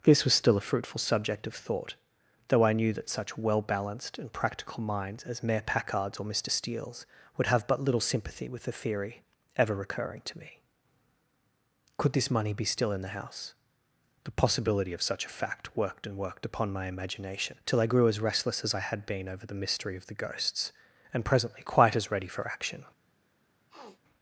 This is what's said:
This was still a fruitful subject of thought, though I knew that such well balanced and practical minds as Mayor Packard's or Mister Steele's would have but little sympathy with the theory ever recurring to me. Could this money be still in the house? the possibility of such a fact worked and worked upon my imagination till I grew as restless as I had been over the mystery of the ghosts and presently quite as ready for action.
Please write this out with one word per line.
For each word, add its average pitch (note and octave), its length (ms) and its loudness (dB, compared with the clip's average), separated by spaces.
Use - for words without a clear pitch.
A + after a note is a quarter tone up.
This D3 200 10
was C3 100 4
still A2 240 6
a G2 40 2
fruitful - 360 -2
subject G#2+ 480 0
of A2+ 80 -6
thought, - 420 -4
though A#2 180 8
I A2 80 6
knew A2 200 2
that - 160 -6
such - 280 -6
well G#2+ 240 2
balanced G#2 560 -4
and C#3 160 -10
practical - 480 -4
minds G#2 440 -2
as A#2+ 180 -6
Mayor A2 200 2
Packard's G2+ 540 -2
or G2+ 80 -6
Mister G#2+ 240 -4
Steele's - 580 -6
would A2 120 0
have A#2+ 200 4
but C3+ 140 2
little B2+ 180 2
sympathy - 500 -2
with B2 160 -10
the - 80 -4
theory G#2 520 -4
ever G#2+ 180 4
recurring - 520 -6
to - 120 -10
me. - 220 -18
Could C3+ 160 0
this B2 160 2
money G#2+ 240 2
be G#2+ 100 -4
still G#2+ 280 0
in F#2+ 100 -2
the G2 180 -6
house? - 340 -12
the - 80 -8
possibility G#2 600 2
of F2 100 -6
such - 240 -2
a - 40 -14
fact - 440 -8
worked G2+ 320 -4
and G2+ 120 -8
worked F#2+ 260 -6
upon - 260 -2
my F#2+ 180 -4
imagination F#2+ 760 -6
till B2 160 4
I A2+ 60 6
grew A#2+ 220 6
as G#2+ 120 4
restless A2 440 0
as G#2 100 0
I G2 60 -2
had G2+ 260 -4
been F#2+ 220 -4
over F#2+ 180 -10
the G#2 80 -10
mystery G2 420 -4
of F#2 120 -12
the G#2 80 -10
ghosts - 560 -6
and A#2+ 100 0
presently A#2+ 380 2
quite A#2 340 6
as G#2+ 140 0
ready F#2+ 160 -2
for - 220 -6
action. - 380 -8